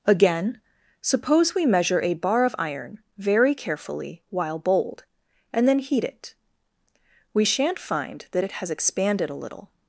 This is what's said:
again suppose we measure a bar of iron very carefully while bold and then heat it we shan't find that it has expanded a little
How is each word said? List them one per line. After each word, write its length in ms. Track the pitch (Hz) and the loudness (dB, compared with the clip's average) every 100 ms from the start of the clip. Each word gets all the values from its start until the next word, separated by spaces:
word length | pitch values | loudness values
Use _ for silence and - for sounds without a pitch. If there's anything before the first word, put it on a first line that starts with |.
again 540 | - 185 190 165 196 - _ _ _ _ | 4 6 4 4 -4 -6 _ _ _ _
suppose 520 | - 240 247 311 330 | -2 -2 2 2 4
we 120 | 370 | 2
measure 360 | 311 180 175 180 | 2 2 2 0
a 140 | 175 | 0
bar 300 | 165 185 233 | -2 0 2
of 120 | 247 - | 0 -2
iron 420 | 160 139 127 214 _ - | -6 -6 -12 -16 _ -6
very 360 | 202 208 262 | 0 4 4
carefully 720 | 277 - 151 - 147 143 165 _ | 2 -4 -6 -6 -8 -8 -12 _
while 300 | 180 156 160 | -6 -4 -2
bold 460 | 185 185 - - _ _ _ _ _ | 2 2 2 -8 _ _ _ _ _
and 160 | 226 247 | 2 4
then 120 | 269 | 2
heat 240 | 262 262 | 2 0
it 320 | - _ - _ _ _ _ _ _ _ _ _ _ | 0 _ -20 _ _ _ _ _ _ _ _ _ _
we 120 | 214 | 0
shan't 360 | 214 - 294 370 | 2 2 0 -2
find 460 | - 156 - 147 - | -4 -6 -6 -12 -4
that 140 | 180 | -4
it 100 | 190 | -2
has 180 | - 170 | -6 -6
expanded 600 | 156 - - 196 202 160 | -4 -2 0 0 0 -2
a 40 | |
little 360 | 143 135 - 196 _ | -6 -10 -14 -18 _